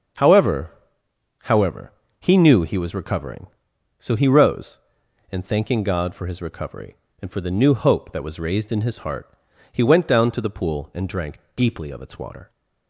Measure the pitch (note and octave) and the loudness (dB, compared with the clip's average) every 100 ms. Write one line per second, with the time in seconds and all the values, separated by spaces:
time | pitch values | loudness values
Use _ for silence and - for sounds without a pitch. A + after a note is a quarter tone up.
0 | _ - C#3+ G3 B2+ C#2+ E2 _ _ _ | _ 0 6 6 4 -2 -6 _ _ _
1 | _ _ _ _ - A2 F#2+ G1+ G1+ _ | _ _ _ _ 0 0 2 -4 -18 _
2 | _ _ - F#3+ E3 A2 E2 F#2+ F2 G2 | _ _ 2 6 6 6 2 -4 -4 -8
3 | - F2+ C#2 G1+ - _ _ _ _ _ | -6 -6 -6 -14 -18 _ _ _ _ _
4 | - A2 C3+ C#3+ A2+ - - - _ _ | -4 0 4 6 4 2 -12 -20 _ _
5 | _ _ _ F#2 - G#2+ G#2+ A#2 G2 F2 | _ _ _ -10 -2 -4 0 -2 0 -2
6 | F2+ - F#2 E2+ E2 - D#2 G1+ G1+ _ | -4 -6 -10 -8 -10 -10 -12 -10 -18 _
7 | _ _ F#2+ G2+ F2+ F#2+ C#3 B2+ A#2 F#2+ | _ _ -10 -6 -4 2 2 4 2 2
8 | - E2 D2 E2 E2 G2 G#2 A2 A#2 - | -2 -10 -8 -6 -4 -4 -4 -4 -4 -6
9 | D#2 C2 - _ _ _ _ - A#2 E3+ | -10 -10 -12 _ _ _ _ -2 2 2
10 | E3 A#2+ A#2 A#2 G#2 - E2+ D2+ C#2+ E2 | 4 2 2 -2 -6 -4 -4 -4 -8 -8
11 | F#2 F#2+ D2+ - _ - B2 - D2 B1+ | -6 -6 -8 -12 _ -2 -2 -2 -12 -12
12 | C2 - - - - _ _ _ | -16 -14 -14 -14 -20 _ _ _